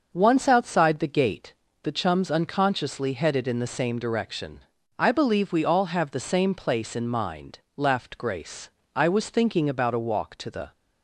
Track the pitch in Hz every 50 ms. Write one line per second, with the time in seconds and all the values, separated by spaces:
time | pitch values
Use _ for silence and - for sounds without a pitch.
0 | _ _ _ 170 190 226 262 262 - 285 254 240 240 - - 196 165 160 160 151
1 | 165 143 - 147 135 107 90 - - - _ _ _ _ _ _ _ 156 147 -
2 | - 180 180 185 185 - 147 165 170 - - - 190 196 196 - 156 131 - -
3 | 139 135 135 120 160 156 139 135 113 131 120 120 120 120 - - 127 120 120 120
4 | 117 120 113 110 95 - - - - 80 76 69 _ _ _ _ _ _ _ -
5 | 160 214 240 320 302 247 214 208 202 - - 165 156 151 165 185 196 165 170 180
6 | 160 143 - 131 - - - 185 190 196 185 - - - 131 117 107 - - 120
7 | 117 120 120 117 107 87 80 76 71 - - _ _ _ _ - 143 139 135 120
8 | - _ - - - 117 98 82 76 - - - - - _ _ _ _ _ 131
9 | 147 170 185 220 - - - 233 233 220 - 180 151 143 131 127 123 120 117 117
10 | 117 117 107 98 82 _ - - - 117 - 95 - - _ _ _ _ _ _